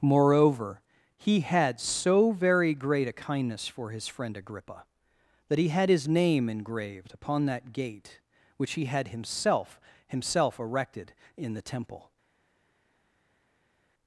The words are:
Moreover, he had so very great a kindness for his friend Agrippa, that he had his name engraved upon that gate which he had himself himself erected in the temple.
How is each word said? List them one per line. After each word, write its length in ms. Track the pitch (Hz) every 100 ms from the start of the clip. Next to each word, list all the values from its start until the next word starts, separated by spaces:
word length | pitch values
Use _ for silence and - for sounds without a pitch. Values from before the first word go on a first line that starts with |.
Moreover, 800 | 143 143 143 147 151 127 104 98 _ _ _
he 260 | _ - 208
had 380 | 135 180 143 120
so 520 | - - 180 196 226
very 420 | 196 180 180 170
great 340 | 143 139 143 127
a 60 |
kindness 540 | - - 143 123 107 -
for 240 | - 113
his 160 | 110 -
friend 280 | - 117
Agrippa, 500 | 104 95 101 - 104 - _ _ _ _ _ _
that 120 | 147
he 80 | 170
had 220 | 165 190
his 180 | 175 143
name 420 | 165 175 147 117
engraved 640 | 107 104 113 104 98 -
upon 320 | - - 147
that 260 | 143 123 127
gate 480 | 117 127 104 - - _ _ _ _
which 160 | 135
he 120 | -
had 240 | 135 139 117
himself 680 | 117 107 - 214 143 90 - _ _ _
himself 520 | 131 - 175 139 -
erected 540 | 113 131 131 110 87 _ - -
in 160 | 131
the 80 | 107
temple. 500 | - 127 117 - - _ _ _ _ _ _ _ _ _ _ _ _ _ _ _ _ _ _ _